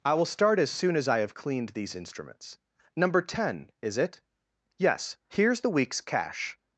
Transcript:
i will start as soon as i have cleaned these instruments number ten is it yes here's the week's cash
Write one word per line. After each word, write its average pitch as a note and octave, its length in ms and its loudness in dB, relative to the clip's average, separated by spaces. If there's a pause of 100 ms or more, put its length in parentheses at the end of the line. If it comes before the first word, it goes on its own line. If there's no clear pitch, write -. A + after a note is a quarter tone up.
i D3 120 4
will E3 100 4
start G#3 320 4
as D3+ 140 2
soon F3+ 240 0
as C#3 120 0
i A#2 120 2
have G#2 160 -2
cleaned B2+ 340 -4
these G#2 240 -6
instruments D#2+ 640 -14 (380)
number F3 260 2
ten C#3+ 500 -6 (120)
is G#2+ 160 -2
it F3+ 200 -2 (560)
yes - 420 -2 (120)
here's A3+ 320 2
the B3 100 -2
week's D3 300 0
cash - 580 -6 (200)